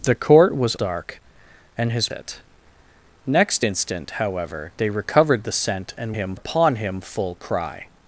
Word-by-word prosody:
The 125 - +3
court 155 +6 +7
was 120 -3 0
dark, - - -6 0.6
and 115 0 -1
his 115 -3 +1
it; - - -11 0.9
next - - +3
instant, - - -2
however, 85 -6 -5
they 110 -2 -1
recovered 120 +4 +3
the 115 - -7
scent 95 -1 -2
and 115 -2 -7
him 95 -3 -6
upon 160 - +1
him 95 -4 -6
full 90 0 -6
cry. - - -6
110 Hz, 150 wpm, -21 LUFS, 95-125 Hz, 0.9 s, court